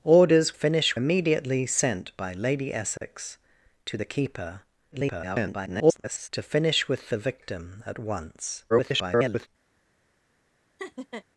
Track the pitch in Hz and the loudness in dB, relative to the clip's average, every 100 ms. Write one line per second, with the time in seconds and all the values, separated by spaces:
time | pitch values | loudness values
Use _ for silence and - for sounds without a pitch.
0 | 160 170 175 160 160 - 151 160 143 - | 10 8 10 6 4 0 0 2 0 0
1 | 135 185 165 151 127 131 127 - 135 92 | 0 2 2 0 0 -2 0 0 0 -2
2 | - - 92 92 117 139 135 113 101 - | -6 -8 -8 -2 -2 -2 -4 -6 -6 -8
3 | - - - - _ _ _ _ - 110 | -12 -14 -16 -18 _ _ _ _ -10 -8
4 | 107 - 135 - 85 92 _ _ _ 135 | -4 -2 -4 -4 -12 -12 _ _ _ -4
5 | 139 87 90 101 107 98 95 92 156 - | -4 -4 -4 -2 -2 -4 -6 4 4 4
6 | - - - - - 151 160 143 - 131 | -8 -10 -8 -8 -2 0 2 0 0 -4
7 | - 110 127 - - 92 85 95 101 104 | -2 -4 -4 -6 -10 -10 -10 -14 -12 -10
8 | 107 98 78 - - - _ 113 - 131 | -6 -6 -8 -12 -12 -12 _ 2 4 -2
9 | 92 117 131 113 - _ _ _ _ _ | 2 2 2 -2 -6 _ _ _ _ _
10 | _ _ _ _ _ _ _ _ - - | _ _ _ _ _ _ _ _ -14 -12
11 | 262 226 _ | -14 -14 _